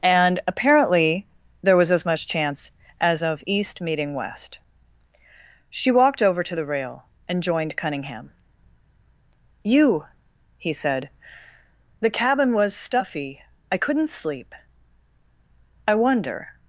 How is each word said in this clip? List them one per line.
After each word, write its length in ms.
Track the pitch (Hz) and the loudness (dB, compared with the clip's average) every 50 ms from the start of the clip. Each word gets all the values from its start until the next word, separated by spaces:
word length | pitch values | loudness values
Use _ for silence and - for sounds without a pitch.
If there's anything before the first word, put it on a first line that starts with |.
| - | 4
And 360 | 185 185 180 180 180 180 180 - | 4 4 6 4 4 2 0 -4
apparently 800 | - - - 233 269 294 302 262 - 180 170 160 160 160 190 - _ _ _ _ _ _ _ | -6 -6 -2 2 4 4 6 4 4 2 2 2 2 0 -2 -6 _ _ _ _ _ _ _
there 160 | - 190 190 | 2 4 4
was 140 | 180 175 165 | 6 6 4
as 140 | 180 165 - | 2 0 2
much 220 | 175 165 160 - | -2 -2 -2 -4
chance 440 | - - 165 151 147 143 - - - _ _ _ - _ _ | -6 -4 -2 -2 -2 -2 -4 -8 -8 _ _ _ -20 _ _
as 220 | - 170 170 156 | 0 0 0 0
of 220 | 165 160 156 147 - | -2 -4 -4 -6 -6
east 360 | 165 196 202 202 - - - | -4 -2 -2 -2 -2 -4 -4
meeting 320 | 180 165 156 147 147 147 143 | -4 -4 -4 -4 -4 -6 -6
west. 460 | 135 107 95 - - - - - - _ _ _ _ _ _ _ _ _ _ _ _ _ _ - - - _ _ _ _ _ | -6 -8 -8 -8 -10 -10 -10 -12 -18 _ _ _ _ _ _ _ _ _ _ _ _ _ _ -20 -20 -20 _ _ _ _ _
She 220 | - - - 262 | -6 -2 0 2
walked 300 | 240 247 254 269 262 - | 4 6 4 4 4 2
over 220 | 220 196 175 175 170 | 2 2 2 0 -4
to 120 | - 180 | -4 -6
the 100 | 165 156 | -6 -4
rail 400 | 143 147 139 131 123 123 139 _ _ _ _ _ - | -4 -4 -4 -4 -6 -10 -14 _ _ _ _ _ -6
and 160 | 180 180 165 | -4 -2 -2
joined 320 | 180 165 160 156 156 - | -2 -2 -2 -2 -4 -6
Cunningham. 560 | - - 156 147 139 139 143 123 110 135 - _ _ _ _ _ _ _ _ _ _ _ _ _ _ _ _ _ _ _ _ _ _ _ _ _ _ | -6 -4 -4 -4 -6 -8 -10 -12 -14 -16 -18 _ _ _ _ _ _ _ _ _ _ _ _ _ _ _ _ _ _ _ _ _ _ _ _ _ _
"You?" 440 | _ 202 247 294 311 269 190 151 - - _ _ _ _ _ _ _ _ _ _ | _ 2 4 4 4 4 2 0 -4 -10 _ _ _ _ _ _ _ _ _ _
he 140 | - 170 | -6 -6
said. 380 | 151 - 156 147 135 131 131 - _ _ _ - - - - - - _ _ _ _ _ _ _ _ _ | -4 -2 -2 -2 -2 -2 -4 -10 _ _ _ -20 -20 -20 -20 -20 -20 _ _ _ _ _ _ _ _ _
"The 100 | 214 226 | -2 -2
cabin 440 | 226 - 233 254 277 262 277 254 233 | 0 0 0 0 2 2 2 2 2
was 220 | 208 208 202 - | 2 0 0 0
stuffy. 680 | - - - - 247 - - - 156 139 135 139 - - _ _ _ _ _ | -2 -2 0 -2 -2 -2 -4 -10 -10 -10 -10 -14 -18 -20 _ _ _ _ _
I 80 | 190 190 | -6 -4
couldn't 300 | - - 302 302 311 302 | -2 -2 0 0 -2 -2
sleep." 460 | - - - 156 147 127 - _ - - _ _ _ _ _ _ _ _ _ _ _ _ _ _ _ _ _ _ _ _ _ _ _ _ _ | -6 -6 -6 -6 -6 -6 -12 _ -20 -20 _ _ _ _ _ _ _ _ _ _ _ _ _ _ _ _ _ _ _ _ _ _ _ _ _
"I 80 | - 214 | 0 2
wonder." 540 | 220 233 262 269 233 185 127 98 - - - - _ _ | 2 2 2 2 0 -2 -4 -8 -10 -12 -16 -20 _ _